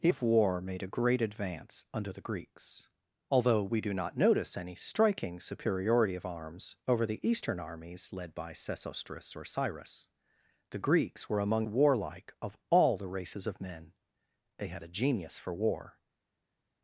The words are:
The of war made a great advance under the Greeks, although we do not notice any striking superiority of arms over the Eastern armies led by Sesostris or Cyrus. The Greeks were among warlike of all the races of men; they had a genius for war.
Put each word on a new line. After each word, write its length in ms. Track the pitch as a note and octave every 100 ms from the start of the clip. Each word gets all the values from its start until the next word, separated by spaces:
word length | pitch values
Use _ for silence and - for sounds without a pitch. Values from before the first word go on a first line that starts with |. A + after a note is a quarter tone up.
The 120 | E3
of 160 | C3+
war 360 | A#2 A2+ G2+ F2+
made 220 | F#2+ F#2
a 120 | F#2+
great 280 | G#2 A#2+ B2
advance 640 | A2 G#2 F#2+ E2+ - - -
under 180 | A2+ G2+
the 160 | F#2+ F2+
Greeks, 640 | G2+ D#2 - - - - _ _ _ _
although 340 | C3+ A#2+ A2
we 160 | G2 A2+
do 140 | G#2
not 240 | F#2+ F2 B2
notice 400 | G3 D#3 F2 -
any 180 | F2+
striking 640 | F2+ - - G#3+ - F2+ F2
superiority 760 | - G#2 A2+ F#2+ G2 A#2+ G#2+
of 100 | F2+
arms 520 | F2+ E2+ D#2+ E2+ - - -
over 180 | A#2+
the 140 | A2 A2
Eastern 380 | A3 A3+ - F2+
armies 520 | D#2+ E2 E2 F2+ -
led 220 | F#2 F2
by 200 | E2 E2
Sesostris 840 | E2 - - - - - D#2+ -
or 100 | -
Cyrus. 600 | D#2 - B2+ D#2 D#2+ - - _ _ _ _ _ _
The 80 | G2+
Greeks 500 | C3+ E3+ G#2 - -
were 100 | G#2
among 280 | G2+ A2
warlike 720 | G#2+ A2 D3 B2+ D#2+ - - _
of 160 | A2 - _
all 300 | F3+ D3+ F#2+
the 100 | F#2+
races 380 | F#2+ F2 G2+ G2+
of 160 | F#2+
men; 300 | F#2+ E2 E2 _ _ _ _ _ _ -
they 80 | F#2+
had 160 | E2+
a 100 | E2
genius 460 | F#2 C3+ A2+ D#2 -
for 160 | -
war. 480 | F2 G#2+ E2 - _ _ _ _ _ _ _ _ _